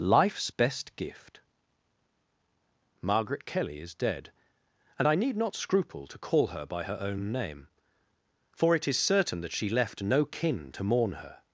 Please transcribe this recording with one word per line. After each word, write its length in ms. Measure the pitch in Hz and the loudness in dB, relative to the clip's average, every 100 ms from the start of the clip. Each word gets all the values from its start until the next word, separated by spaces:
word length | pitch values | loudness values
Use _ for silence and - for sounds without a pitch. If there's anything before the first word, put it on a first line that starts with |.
LIFE'S 480 | 92 120 196 - - | 6 6 6 0 -8
BEST 480 | - 123 - - | 0 0 0 -12
GIFT 460 | - 78 - - - _ _ _ _ _ _ _ _ _ _ _ _ _ _ _ _ | -8 -8 -8 -20 -20 _ _ _ _ _ _ _ _ _ _ _ _ _ _ _ _
Margaret 420 | 90 107 110 131 | 2 2 2 -4
Kelly 360 | - 185 87 76 | -4 -4 -4 -6
is 140 | 85 | -12
dead, 360 | - 120 76 - _ _ _ _ _ _ - | -4 -2 -2 -10 _ _ _ _ _ _ 0
and 120 | 143 | 2
I 80 | |
need 240 | 160 269 214 | 4 0 0
not 180 | 226 - | -2 -4
scruple 500 | - 196 - 73 69 | 2 2 2 -8 -12
to 100 | - | -12
call 300 | - 160 110 | 2 4 4
her 180 | 87 73 | -2 -6
by 160 | 87 | -4
her 160 | 92 101 | -4 -4
own 320 | 101 98 101 | -4 -2 -2
name. 360 | 127 90 71 67 _ _ _ _ _ _ _ _ | -2 -4 -8 -16 _ _ _ _ _ _ _ _
For 240 | - 165 | 0 2
it 140 | 165 147 | 2 0
is 100 | 127 | -2
certain 400 | - 196 180 87 | 2 2 2 -4
that 140 | 85 | -6
she 160 | - 104 | -4 0
left 340 | 120 113 - | 0 0 -2
no 220 | 98 135 | 0 2
kin 480 | 147 - 165 101 69 | 0 -2 -2 -2 -6
to 100 | - | -4
mourn 300 | 98 123 110 | 0 2 2
her. 240 | 80 73 - _ | -4 -12 -18 _